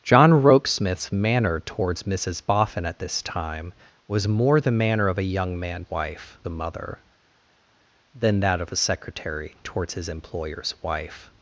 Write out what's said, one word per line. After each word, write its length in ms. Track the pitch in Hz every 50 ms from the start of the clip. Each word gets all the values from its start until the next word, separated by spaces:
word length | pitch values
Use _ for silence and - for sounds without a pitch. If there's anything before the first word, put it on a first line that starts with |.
John 400 | _ - 123 127 147 165 165 147
Rokesmith's 720 | 135 139 131 135 - - - - 104 92 90 - - -
manner 480 | 101 98 101 110 117 123 113 90 82 80
towards 480 | - - - - 98 90 87 - -
Missus 340 | 101 95 95 - 92 87 -
Boffin 460 | _ - 101 104 107 98 - 90 87
at 100 | 82 82
this 240 | _ 92 90 - -
time, 500 | - - - 87 82 78 78 78 80 87 - _ - - _ _ _
was 200 | - 101 107 98
more 320 | 104 107 107 120 135 147 151
the 120 | 143 135
manner 360 | 117 113 113 110 113 107 101
of 120 | 98 90 98
a 40 | 95
young 360 | 95 92 95 92 90 90 87
man 260 | 90 87 87 87 87 _
wife 480 | - 82 78 78 82 - - - - - _
a 40 | 87
mother, 500 | 85 80 80 82 - - - - - - _ _ _ _ _ _ _ _ _ _ _ _ _ _ _ _ _ _ _ _ _ _ _
than 240 | 127 113 110 104 98
that 200 | 98 95 90 85
of 120 | 85 -
a 40 | -
Secretary 800 | - - - 92 - - - - - - 82 78 78 76 80 - -
towards 320 | _ - - 95 90 - -
his 140 | 92 85 95
employer's 680 | 82 80 - - - 87 78 78 76 76 - - - _
wife. 480 | - 85 78 78 78 80 - - - - _ _